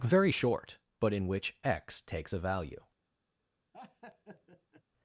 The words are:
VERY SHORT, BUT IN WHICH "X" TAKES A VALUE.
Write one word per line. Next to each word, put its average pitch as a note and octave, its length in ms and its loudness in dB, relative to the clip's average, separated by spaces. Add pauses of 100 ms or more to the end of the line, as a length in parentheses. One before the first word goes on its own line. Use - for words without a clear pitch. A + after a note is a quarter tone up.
VERY F#3 300 6
SHORT, - 500 0 (200)
BUT G#2+ 140 2
IN G2 140 0
WHICH F#2+ 360 -2
"X" - 380 -2
TAKES - 340 -6
A F2+ 60 -2
VALUE. F2+ 460 -4 (2250)